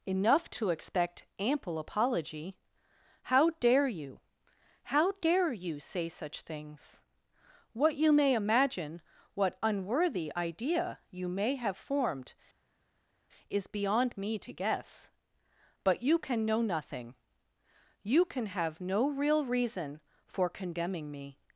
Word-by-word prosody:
"Enough 210 - +3
to 210 -6 0
expect 175 +1 -2
ample 205 - -1
apology. 165 - -2 0.7
How 275 +6 +5
dare 255 +4 +5
you, 155 - -7 0.7
how 310 +6 +4
dare 340 -1 +3
you 175 -8 -5
say 165 +3 -4
such 155 -3 -8
things? 150 -1 -11 0.7
What 300 +7 +3
you 310 +1 +5
may 290 -2 +6
imagine, 205 - +1 0.3
what 195 -2 0
unworthy 215 - 0
idea 250 - -1
you 180 -2 -6
may 205 +9 0
have 210 -7 -2
formed, 230 - -2 1.1
is 200 -1 -1
beyond 210 +4 0
me 210 +2 -3
to - - -11
guess, - - -4 0.7
but 190 +1 +3
you 300 +7 +5
can 240 -8 -2
know 220 +1 +2
nothing. 145 - -4 0.9
You 295 - +5
can 255 -9 -4
have 170 -4 -3
no 200 +10 +1
real 295 +1 +2
reason 205 - -2 0.3
for 180 -2 0
condemning 170 -4 -4
me." 140 -1 -11
200 Hz, 120 wpm, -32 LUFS, 170-260 Hz, 1.1 s, may